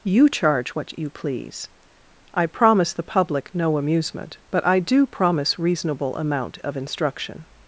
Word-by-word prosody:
You 230 +9 +6
charge 150 - +1
what 155 - -8
you 155 -2 -5
please; 140 -3 -7 0.7
I 175 -1 +2
promise 190 -2 +4
the 170 - -6
public 170 -7 -1
no 165 -3 0
amusement, 155 +2 -2
but 180 - -1
I 185 +1 +5
do 260 +10 +4
promise 175 - +1
reasonable 155 -6 -2
amount 145 -5 -3
of 145 -1 -7
instruction. 140 +3 -5
165 Hz, 150 wpm, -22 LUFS, 145-180 Hz, 0.7 s, You